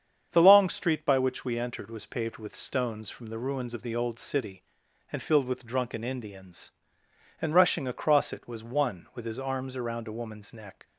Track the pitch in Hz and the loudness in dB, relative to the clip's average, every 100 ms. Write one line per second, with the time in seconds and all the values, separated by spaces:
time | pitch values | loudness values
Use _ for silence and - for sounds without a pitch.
0 | _ _ _ 170 180 202 185 - 170 156 | _ _ _ 8 10 10 6 0 0 0
1 | - 135 131 127 131 120 120 - 101 113 | 2 4 2 0 -4 -2 -2 -6 -8 -10
2 | - 127 113 - 107 - - 135 123 107 | -6 -4 -4 -4 -8 -6 -2 -2 -2 -4
3 | 110 - 113 113 127 139 123 117 120 117 | -8 -10 -8 -4 -4 -4 -4 -4 -4 -2
4 | 120 117 - 143 113 95 _ _ _ _ | -2 -4 -2 -2 -4 -12 _ _ _ _
5 | _ 139 - 151 127 123 113 127 120 113 | _ -8 2 2 2 -6 -2 -2 -2 -4
6 | 117 131 110 95 95 85 - _ _ _ | -4 -4 -8 -12 -12 -12 -12 _ _ _
7 | _ _ _ _ 156 160 175 - 131 - | _ _ _ _ 2 4 4 2 -4 -4
8 | - 147 - 101 - 117 113 135 135 92 | 4 4 4 -6 -8 -10 -4 0 0 -2
9 | 82 - 113 113 135 135 131 127 120 117 | -12 -8 -6 -4 -4 -4 -4 -4 -4 -4
10 | 113 113 113 107 101 113 104 - - | -6 -6 -8 -8 -12 -12 -14 -16 -20